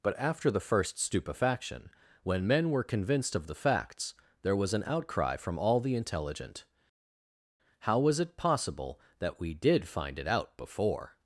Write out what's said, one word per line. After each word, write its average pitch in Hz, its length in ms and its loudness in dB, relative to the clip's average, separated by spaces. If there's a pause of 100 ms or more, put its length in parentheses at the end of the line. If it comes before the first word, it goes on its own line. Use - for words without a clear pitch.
But 101 140 0
after 151 320 0
the 101 100 2
first - 380 2
stupefaction, - 920 -2 (320)
when 92 240 0
men 156 240 4
were 131 120 0
convinced 117 520 0
of 80 120 -2
the 78 80 -6
facts, - 580 -2 (280)
there 98 140 2
was 98 180 2
an 107 120 0
outcry 78 520 -2
from 85 220 -4
all 113 200 4
the 127 160 0
intelligent: 76 720 -6 (1160)
How 113 180 2
was 147 200 4
it 170 180 -2
possible 76 640 -2 (200)
that 87 200 -4
we 82 140 -4
did 95 340 4
find 71 300 -6
it 71 100 -6
out 107 300 -2
before? - 680 -4